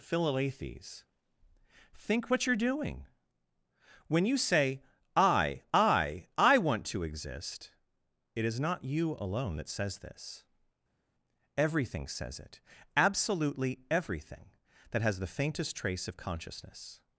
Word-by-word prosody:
Philalethes. 135 - -3 0.9
Think 225 +3 -2
what 255 +1 +3
you're 250 -1 +4
doing! 245 - -2 1.0
When 165 +4 +3
you 255 +6 +2
say 140 - +3 0.3
I, 70 -3 +4
I, - - +4
I - - +9
want - - 0
to - - -3
exist, 80 -1 -8 0.6
it 115 -1 -1
is 115 +2 -2
not 160 +6 -2
you 155 +4 -1
alone 100 - -4
that 75 - -9
says 100 -2 -5
this. - - -14 1.1
Everything 145 - 0
says - - -7
it, - - -19 0.3
absolutely 150 - +2
everything 105 - -3 0.4
that 115 - 0
has 105 -4 +1
the 95 - -4
faintest 150 - -3
trace 90 -6 -4
of - - -9
consciousness. 85 0 -10
135 Hz, 120 wpm, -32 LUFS, -, 1.1 s, I